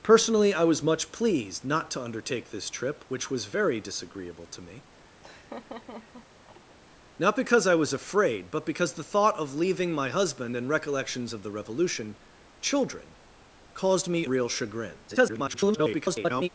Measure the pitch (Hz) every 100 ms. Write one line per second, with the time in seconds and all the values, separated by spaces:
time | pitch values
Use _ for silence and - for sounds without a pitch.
0 | - 220 226 220 202 165 165 160 147 160
1 | - - 233 156 98 90 131 156 151 147
2 | 120 110 - 120 - 104 - - 127 147
3 | - 131 - 131 104 196 196 113 101 -
4 | 87 98 87 85 85 - 87 110 - -
5 | - - - - - 330 - 226 - 226
6 | - 240 - - - - - - - -
7 | - - 180 214 233 240 185 170 143 135
8 | - 196 180 107 90 156 160 151 175 -
9 | 147 208 208 - 147 139 180 175 175 156
10 | 131 151 190 131 120 123 127 151 147 139
11 | 127 131 117 113 101 104 104 120 139 -
12 | 107 104 - - - - - 277 190 82
13 | - - - - - - - - 190 185
14 | 175 170 143 131 120 - 113 110 104 78
15 | - 226 226 214 135 - 202 214 156 156
16 | 190 160 104 123 180